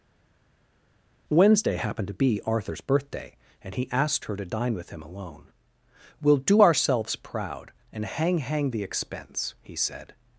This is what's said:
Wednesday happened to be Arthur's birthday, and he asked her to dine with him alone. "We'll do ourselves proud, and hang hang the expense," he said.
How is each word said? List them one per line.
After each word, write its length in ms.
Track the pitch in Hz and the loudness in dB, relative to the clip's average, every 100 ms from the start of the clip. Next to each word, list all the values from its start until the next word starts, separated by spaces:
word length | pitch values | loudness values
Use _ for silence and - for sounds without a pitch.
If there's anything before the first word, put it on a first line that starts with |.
| _ _ _ _ _ _ _ _ _ _ _ _ _ | _ _ _ _ _ _ _ _ _ _ _ _ _
Wednesday 460 | 147 202 214 110 | 6 6 6 2
happened 320 | 90 107 - 101 | -2 -4 -4 -6
to 60 | |
be 260 | 101 135 104 | 0 2 2
Arthur's 340 | - 110 104 80 | 0 -2 -2 -8
birthday, 560 | - 139 - 71 64 _ _ _ | 0 0 0 -10 -10 _ _ _
and 140 | 98 | -8
he 140 | 110 127 | -6 -2
asked 340 | 127 151 - | 0 0 -2
her 120 | - 98 | -4 -6
to 80 | |
dine 300 | 92 110 123 | -4 -4 -2
with 160 | 101 82 | -4 -6
him 120 | 80 | -12
alone. 440 | 78 92 90 73 - _ _ _ _ _ - _ | -12 -10 -10 -12 -20 _ _ _ _ _ -20 _
"We'll 160 | 147 143 | 4 4
do 260 | 135 208 | 4 8
ourselves 560 | 190 151 - 123 110 - | 8 6 0 0 -2 -10
proud, 560 | - 110 95 69 - _ _ | -8 -6 -6 -8 -12 _ _
and 140 | 110 | -8
hang 340 | 107 - 170 175 | -6 -2 0 0
hang 340 | 127 151 139 | -2 -2 -2
the 100 | 113 | -2
expense," 720 | 98 - - 78 - - - - | -4 -6 -8 -10 -10 -8 -10 -12
he 120 | - | -12
said. 380 | 85 - 67 73 - _ | -6 -6 -8 -16 -20 _